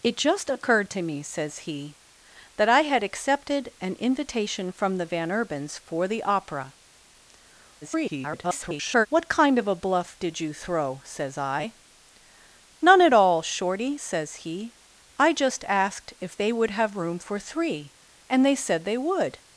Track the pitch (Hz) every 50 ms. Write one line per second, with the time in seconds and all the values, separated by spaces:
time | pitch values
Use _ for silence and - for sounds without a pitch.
0 | - 233 240 - - 294 370 403 - - 262 - - - 233 214 202 - - 190
1 | 170 165 147 143 147 - - 175 151 151 - - - 175 151 143 143 151 - -
2 | - _ _ _ - - - - - - - - 208 214 240 277 311 294 277 240
3 | 208 190 - - - 269 277 277 - - 285 285 247 - - - 185 185 185 -
4 | 214 247 262 302 294 - - 240 208 208 - - 190 180 - - 208 190 190 180
5 | 170 160 175 170 165 165 190 220 233 - 156 139 143 151 - - - - 165 165
6 | 180 190 220 226 - 190 202 190 - - 156 139 127 135 - _ _ - - -
7 | _ _ _ _ _ _ - _ _ - - - - - - _ 147 - - 320
8 | 311 208 156 139 131 147 156 - - 175 175 - - - 180 147 - - - 240
9 | 214 - 294 339 330 - - - 302 285 262 240 202 208 190 170 - 190 185 180
10 | 175 - - - 190 170 160 - 165 151 147 - - - 175 160 147 135 131 139
11 | - - - - 147 135 135 147 139 135 135 147 - 226 - - _ _ _ _
12 | _ - _ - _ - - - - - - - _ _ _ _ 311 339 392 370
13 | 359 320 254 214 190 185 175 160 170 - - - 190 180 185 196 233 269 294 294
14 | - - - 165 156 147 - - - 165 160 190 220 233 _ - - _ _ -
15 | - _ _ - 277 330 320 - 285 262 - - - - 202 196 190 202 - -
16 | - - - _ 190 175 - - 208 214 240 226 226 220 196 214 226 214 202 202
17 | 170 170 170 175 - - 208 202 - - - 320 339 320 202 147 147 139 _ _
18 | _ _ _ _ - _ 254 262 262 277 277 262 - - 180 165 165 202 220 247
19 | 269 330 392 349 208 131 - - _ _ _